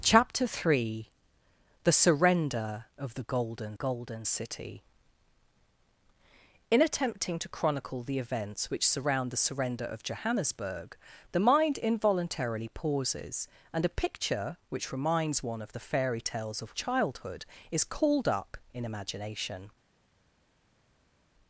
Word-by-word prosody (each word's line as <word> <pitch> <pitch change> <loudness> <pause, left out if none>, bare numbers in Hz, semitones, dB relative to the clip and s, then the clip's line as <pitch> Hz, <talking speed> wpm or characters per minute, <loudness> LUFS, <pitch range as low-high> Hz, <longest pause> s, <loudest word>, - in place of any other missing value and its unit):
CHAPTER 245 +3 +7
three 115 - +1 0.8
THE 170 - +6
SURRENDER 145 -11 +5
OF 135 -4 -7
THE 130 - -6
GOLDEN 115 -4 -4
GOLDEN 120 -1 -5
CITY - - -4 1.9
In 230 - +8
attempting 230 - +1
to - - -5
chronicle 140 -4 -2
the 135 +3 -4
events 115 -5 -3
which - - +4
surround 135 -2 +1
the 125 - -8
surrender 125 -2 +1
of 110 -1 -8
Johannesburg, 135 - -3 0.4
the 175 - +3
mind 285 - +6
involuntarily 175 - 0
pauses, 140 -2 -2 0.3
and 165 +1 +1
a 175 - -1
picture, 355 - -2
which - - -4
reminds 155 +1 +1
one 115 -2 -5
of 105 0 -12
the 120 - -7
fairy 125 -1 -1
tales 110 -1 -4
of 110 - -13
childhood, 255 +1 -2 0.2
is - - +3
called 290 -5 +1
up 100 -1 -1 0.2
in 125 -1 -6
imagination. 105 -2 -6
130 Hz, 115 wpm, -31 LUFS, 115-175 Hz, 1.9 s, In